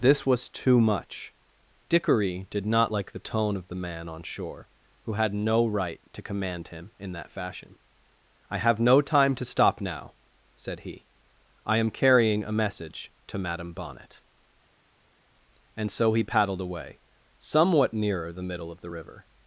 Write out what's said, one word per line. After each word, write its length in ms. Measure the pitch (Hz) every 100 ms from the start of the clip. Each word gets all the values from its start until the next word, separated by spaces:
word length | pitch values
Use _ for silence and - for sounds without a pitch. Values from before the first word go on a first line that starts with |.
This 240 | 120 147
was 240 | 135 123 -
too 320 | - - 123
much! 500 | 113 101 - - - _ _ _ _ _ _
Dickory 600 | 170 - 120 98 90 95
did 160 | 104
not 280 | 98 113 113
like 200 | 107 101
the 160 | 113 -
tone 300 | 110 107 101
of 100 | 87
the 80 |
man 320 | 92 90 82 85
on 160 | 80
shore, 460 | 85 - 85 73 - _ _ _
who 100 | -
had 200 | 107 110
no 340 | 104 107 113 117
right 320 | 104 90 - _
to 100 | -
command 460 | - 101 95 87 82
him 240 | 82 90 _
in 140 | 98
that 220 | 87 -
fashion. 420 | - 92 - - - _ _ _ _ _ _ _
"I 100 | 101
have 200 | 117 110
no 220 | 117 135
time 340 | 143 147 135
to 160 | 131 123
stop 300 | - 107 -
now," 320 | 98 80 - _ _ _ _
said 260 | - - 85
he; 240 | 95 76 _ _ _ _ _ _
"I 140 | - 110
am 120 | 113
carrying 540 | - 135 127 110 107
a 80 | 92
message 580 | 107 107 - 80 - - _ -
to 100 | 101
Madam 360 | 90 85 87
Bonnet." 480 | 87 85 64 - - _ _ _ _ _ _ _ _ _ _ _ _ _ _ _ -
And 120 | 107
so 220 | - 113
he 120 | 110
paddled 360 | 110 113 101 92
away, 400 | 90 87 69 - _ _ _ _
somewhat 560 | - 151 185 165 120
nearer 400 | 110 104 92 82
the 160 | 87 92
middle 200 | 87 82
of 120 | 82
the 100 | 87
river. 380 | 85 - - _ _